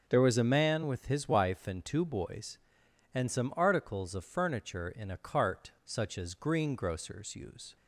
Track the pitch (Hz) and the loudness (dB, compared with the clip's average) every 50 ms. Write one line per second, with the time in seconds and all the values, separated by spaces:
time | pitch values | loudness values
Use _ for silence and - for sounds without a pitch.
0 | _ _ - 123 131 131 113 123 117 117 135 147 156 156 156 160 160 147 131 - | _ _ 6 6 6 6 6 4 4 4 4 4 4 4 2 2 0 -2 -4 -4
1 | - - 135 147 139 - - 104 95 92 95 - - 104 95 90 - - - 151 | -2 -2 -2 -2 0 4 4 4 4 4 0 -4 -6 -6 -6 -6 -6 -2 -2 0
2 | 175 165 135 101 85 - - - - - - _ _ _ _ _ _ _ _ _ | 0 0 -2 -4 -4 -4 -8 -12 -12 -14 -16 _ _ _ _ _ _ _ _ _
3 | _ _ - 131 127 117 - 127 120 135 - 160 175 196 190 160 - - 107 98 | _ _ -2 -2 -2 0 0 -2 -2 -2 0 2 2 4 4 2 0 -2 -6 -6
4 | 95 85 98 95 - - - 180 180 175 143 107 - - - 92 85 90 - - | -4 -4 -6 -8 -8 -4 -2 -2 -2 0 -2 -4 -6 -6 -8 -6 -6 -6 -8 -8
5 | 107 95 92 - - - - 147 120 95 90 - - - _ _ _ - - - | -8 -8 -8 -10 -10 -2 2 2 2 2 0 -4 -10 -20 _ _ _ -8 -4 -4
6 | 110 - - - 90 85 90 _ - 147 165 160 156 147 135 - 98 87 80 78 | -4 -4 -4 -8 -8 -8 -10 _ -2 -2 0 0 0 -2 -2 -2 -2 -2 -2 -4
7 | - - - - 107 - - - 127 - - - - - - _ _ | -8 -12 -12 -12 -12 -12 -12 -12 -14 -14 -14 -16 -18 -18 -20 _ _